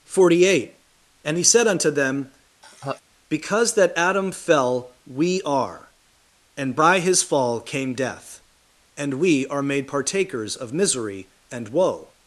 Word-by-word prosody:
Forty 175 -3 +4
eight, 180 +1 +2 0.4
And 150 +3 -3
he 175 - -2
said 230 +7 +7
unto 165 -7 +1
them: 135 -2 -2 1.0
Because 205 +9 0
that 195 - +3
Adam 190 +3 +1
fell, 125 -7 -1
we 165 +7 -2
are; 145 -5 -4 0.6
and 135 -2 -5
by 165 +6 +5
his 185 +1 +4
fall 125 -9 -1
came 135 0 -6
death; 125 -3 -8 0.5
and 140 -2 -6
we 155 -7 +2
are 140 -1 -4
made 140 -1 -3
partakers 140 - -3
of 130 -3 -13
misery 115 - -2 0.2
and 120 -3 -10
woe. - - -2
145 Hz, 135 wpm, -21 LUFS, 130-180 Hz, 1.0 s, said